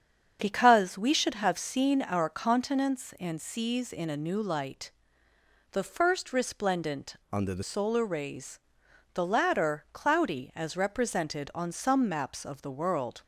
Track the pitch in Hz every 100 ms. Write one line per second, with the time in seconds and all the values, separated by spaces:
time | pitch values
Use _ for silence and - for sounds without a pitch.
0 | _ _ _ _ 202 - 240 226 185 -
1 | 233 311 - 233 202 175 - 254 269 277
2 | - 180 156 - 226 247 - 269 269 262
3 | - - 170 160 - - 226 247 240 -
4 | 165 147 156 202 208 156 135 - - _
5 | _ _ _ _ _ _ _ 196 180 -
6 | 349 370 - 254 240 - 202 180 156 139
7 | - - _ 101 98 90 - 208 208 233
8 | 226 160 139 135 - - _ _ _ -
9 | _ - 175 226 359 269 156 151 _ -
10 | 294 320 277 135 131 - 160 180 196 -
11 | 233 190 156 151 170 - 175 - - 269
12 | 233 156 131 - - 139 147 131 175 165
13 | 120 -